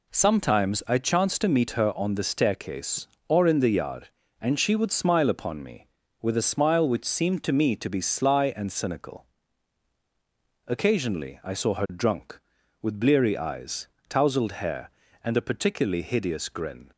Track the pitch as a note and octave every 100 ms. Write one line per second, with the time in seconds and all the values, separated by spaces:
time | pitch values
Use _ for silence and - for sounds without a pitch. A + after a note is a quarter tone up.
0 | _ - G3 G#3+ - G#2+ G2 G#2 - B2+
1 | - F3 F#3+ - G#3 C3 A#2+ - G#2+ F2+
2 | G#2 G2 G2 - A2+ F#2+ - C#2 - -
3 | - _ _ E3 F3 D#3 B2 G2 D2 B1+
4 | - _ _ _ A#2+ C#3+ - G#3+ A3 -
5 | F3+ E3+ C#3 - F2+ D#2 C2 A#1 _ _
6 | _ _ A2+ A2+ G#2+ - D3+ E3 D3+ A#2+
7 | - - E3+ F#3 - C#3 D3+ G#2 G2 F#2+
8 | - - C3+ C#3 C#3 G#2 G2+ - F#2+ E2
9 | - - _ _ _ _ _ _ _ _
10 | _ _ _ _ _ _ - B2 G3+ G#3
11 | B2+ F2+ C2+ C#2+ F#2 F#2+ A2+ G2+ G2+ F2+
12 | A#2 G2 - - _ _ _ _ A2 G#2
13 | A#2+ D3 A#2 D#2+ D#2 B1+ - - - _
14 | _ C3+ D3 C3 A2 F#2 F2+ C2+ - _
15 | _ _ A#2 A#2 - A#2 G3+ - A2+ F2
16 | E2+ A#2+ F#2+ D#2 - - D#2 B1 C2+